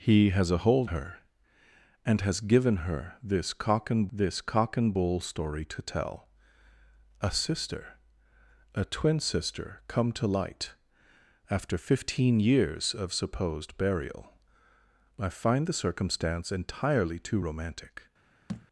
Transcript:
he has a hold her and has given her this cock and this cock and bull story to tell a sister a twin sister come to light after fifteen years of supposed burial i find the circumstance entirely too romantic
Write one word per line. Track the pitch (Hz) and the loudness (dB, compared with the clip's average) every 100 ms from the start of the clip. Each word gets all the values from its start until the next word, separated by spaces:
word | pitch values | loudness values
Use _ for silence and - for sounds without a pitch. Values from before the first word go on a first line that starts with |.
he | - 107 104 | 8 8 8
has | 92 87 | 6 2
a | 87 | 4
hold | 110 131 | 4 4
her | 117 82 78 - _ _ _ _ _ _ _ _ | 2 -4 -6 -16 _ _ _ _ _ _ _ _
and | - 107 | 0 2
has | 101 92 | 2 -2
given | 107 120 127 98 90 | 4 4 6 0 -2
her | 73 82 - | -4 -6 -14
this | 98 98 80 | -2 -2 -2
cock | - 113 107 - | -6 0 0 2
and | 113 98 | 0 0
this | 104 95 - | 0 -2 -2
cock | - 113 113 - | -2 0 2 2
and | 113 | 0
bull | 95 90 90 | 2 0 0
story | - - 78 76 78 | -4 -6 -4 -4 -8
to | - | -10
tell | - - - - _ _ _ _ - - - - _ _ | -6 -6 -6 -8 _ _ _ _ -20 -20 -20 -20 _ _
a | 101 | -2
sister | - - 160 - - - - _ _ _ _ _ _ _ - | -2 -2 -4 -4 -10 -12 -20 _ _ _ _ _ _ _ -4
a | 95 | -4
twin | - 156 156 | 0 0 2
sister | - 87 - - - - - | -2 -2 -4 -8 -12 -14 -4
come | 117 117 | 0 0
to | 113 110 | 0 0
light | 95 90 - - - _ _ _ _ _ _ _ | 0 -2 -8 -12 -14 _ _ _ _ _ _ _
after | 98 - 90 | -4 -2 -6
fifteen | - 135 - - 127 113 | 2 0 0 0 4 4
years | 107 135 82 80 - | 4 4 2 -2 -6
of | 107 92 | -4 -6
supposed | - 92 - 90 78 - - | -4 -6 -4 -4 -4 -10 -2
burial | 95 92 67 - - _ _ _ _ _ _ _ _ - | 0 0 -4 -12 -18 _ _ _ _ _ _ _ _ -6
i | 95 | -4
find | - 117 131 165 | 0 0 2 0
the | - | -2
circumstance | 92 - 92 - 82 85 - | -4 -2 -4 -2 -2 -2 -4
entirely | 92 87 - 135 143 85 85 | -6 -6 -4 0 2 0 -4
too | - 107 | -2 -2
romantic | 85 78 82 - - - - _ _ _ _ - - | -2 -4 -8 -10 -16 -20 -20 _ _ _ _ -12 -12